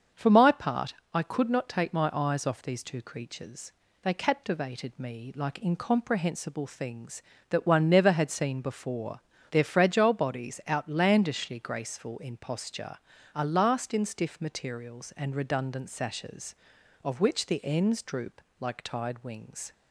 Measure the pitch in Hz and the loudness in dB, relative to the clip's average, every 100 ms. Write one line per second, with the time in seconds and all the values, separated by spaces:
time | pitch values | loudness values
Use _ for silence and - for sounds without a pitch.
0 | _ - 233 214 269 285 - 127 135 - | _ 0 8 10 8 6 -4 -4 -6 -10
1 | _ 170 165 - 240 247 - - 170 165 | _ -4 -2 0 2 0 -2 -2 -2 0
2 | 156 139 143 143 135 123 - 123 - 127 | 0 0 0 0 -2 -4 -8 -8 -8 -10
3 | - 127 120 - 107 127 - _ _ _ | -10 -12 -12 -12 -14 -14 -18 _ _ _
4 | 190 180 - 269 - 160 135 123 131 - | -4 2 0 0 -2 -4 -4 -6 -10 -8
5 | 127 117 120 143 143 - 190 175 - 240 | -10 -10 -12 -6 -6 -2 -2 -2 2 0
6 | - 220 165 - - 147 139 - 131 117 | 2 0 0 -2 -8 -6 -8 -6 -8 -8
7 | 117 - _ - _ 170 - 160 160 180 | -14 -16 _ -20 _ 0 6 6 8 8
8 | 190 165 151 - 143 131 131 - 131 123 | 8 4 0 0 -2 -2 -6 -8 -8 -6
9 | 110 - _ _ _ 156 151 180 185 220 | -6 -12 _ _ _ 2 4 4 4 6
10 | 220 220 135 127 120 - - 151 160 151 | 4 4 -2 -2 -10 -12 -4 -4 -2 2
11 | 185 214 175 131 - 120 - 117 113 - | 6 6 4 -2 -8 -10 -8 -8 -8 -10
12 | 120 117 139 117 - 120 - - - - | -10 -10 -12 -12 -8 -8 -8 -10 -12 -14
13 | _ - - 147 147 175 214 254 - 220 | _ -20 -12 -4 0 2 2 2 -2 -2
14 | 208 - 165 - 156 - 135 120 120 120 | -2 -4 -6 -4 -8 -8 -8 -8 -12 -14
15 | - - 139 135 139 135 131 127 131 - | -16 -8 -6 -4 -2 -2 -2 -6 -10 -6
16 | 117 - - - - - _ _ _ _ | -6 -6 -12 -14 -16 -18 _ _ _ _
17 | - 127 220 - - 165 - 156 202 226 | -6 2 2 2 -2 -4 0 2 2 0
18 | - 131 117 _ _ _ 123 117 - 123 | -4 -8 -8 _ _ _ -8 -6 -8 -6
19 | 120 120 123 110 113 - - _ _ | -6 -6 -12 -14 -14 -14 -14 _ _